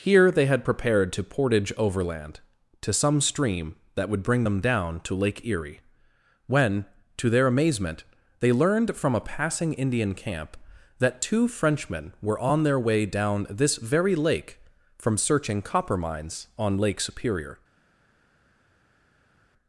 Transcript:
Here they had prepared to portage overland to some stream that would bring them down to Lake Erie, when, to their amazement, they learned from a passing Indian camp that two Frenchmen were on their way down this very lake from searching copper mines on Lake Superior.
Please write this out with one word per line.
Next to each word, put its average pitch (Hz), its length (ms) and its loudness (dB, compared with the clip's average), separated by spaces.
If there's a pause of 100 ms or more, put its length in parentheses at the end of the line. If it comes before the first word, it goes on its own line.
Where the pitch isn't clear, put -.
Here 185 280 8
they 147 160 4
had 135 180 2
prepared 104 480 2
to 98 120 -4
portage 113 520 0
overland 87 640 -2 (400)
to 107 140 -4
some 147 260 2
stream 92 580 -2 (180)
that 95 120 -2
would 101 140 0
bring 123 240 2
them 101 180 0
down 90 380 -2
to - 160 -6
Lake 101 280 -2
Erie, 80 360 -6 (680)
when, 110 400 0 (300)
to 120 140 0
their 127 180 4
amazement, 123 560 0 (340)
they 123 140 2
learned 196 440 2
from 131 200 0
a 101 120 -2
passing 156 460 -4
Indian 120 400 -2
camp 80 420 -8 (440)
that 127 200 0
two 233 280 0
Frenchmen 143 760 -4
were 104 180 -2
on 151 240 0
their 143 160 2
way 110 280 2
down 104 420 -2
this 131 300 0
very 165 360 0
lake 147 460 -2 (380)
from 110 180 2
searching 113 460 0
copper 180 340 -2
mines 80 520 -8 (100)
on 101 180 0
Lake 101 240 0
Superior. 80 580 -6 (2000)